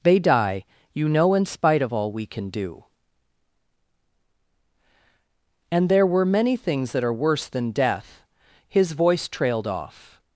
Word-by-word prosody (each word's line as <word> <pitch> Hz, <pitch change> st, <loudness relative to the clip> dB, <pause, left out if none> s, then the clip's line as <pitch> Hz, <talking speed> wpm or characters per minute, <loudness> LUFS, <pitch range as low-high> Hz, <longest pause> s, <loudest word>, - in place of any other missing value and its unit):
They 180 Hz, +2 st, +6 dB
die, 100 Hz, -, +2 dB, 0.3 s
you 150 Hz, +2 st, -2 dB
know, 160 Hz, +5 st, +4 dB
in 195 Hz, 0 st, +2 dB
spite 155 Hz, -5 st, +2 dB
of 125 Hz, -3 st, -2 dB
all 105 Hz, -2 st, -2 dB
we 110 Hz, +1 st, -7 dB
can 105 Hz, -2 st, -9 dB
do. 95 Hz, -4 st, -8 dB, 2.9 s
And 175 Hz, +1 st, +2 dB
there 195 Hz, 0 st, +6 dB
were 185 Hz, 0 st, +2 dB
many 220 Hz, +7 st, +2 dB
things 135 Hz, -, -3 dB
that 125 Hz, -, -2 dB
are 120 Hz, -1 st, 0 dB
worse 150 Hz, +5 st, -1 dB
than 120 Hz, -3 st, -4 dB
death" -, -, -2 dB, 0.4 s
His 190 Hz, -4 st, +1 dB
voice 170 Hz, +2 st, +1 dB
trailed 115 Hz, -3 st, -2 dB
off. 95 Hz, -, -10 dB
155 Hz, 145 wpm, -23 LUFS, 115-180 Hz, 2.9 s, They